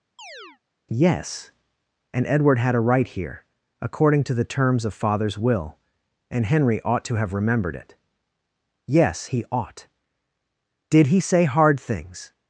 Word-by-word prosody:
Yes."" 160 +6 -1 0.6
And 125 0 -1
Edward 145 -1 +3
had 125 +1 0
a 120 - +2
right 125 +2 +2
here 90 -3 -10 0.4
according 150 -2 +2
to 130 - -4
the 120 0 -1
terms 130 -3 0
of 110 - -3
father's 105 0 -2
will, 110 -9 -2 0.5
and 120 -2 -1
Henry 125 -4 +1
ought 115 +2 -1
to 120 - -5
have 110 -3 -3
remembered 100 -5 -1
it."" 65 - -18 0.9
Yes, 160 +5 +2
he 120 -4 -4
ought."" 120 -10 -6 1.0
Did 155 -1 +7
he 190 +8 +4
say 175 0 +3
hard 155 -2 +4
things 90 -7 -9
125 Hz, 140 wpm, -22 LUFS, 110-145 Hz, 1.0 s, Did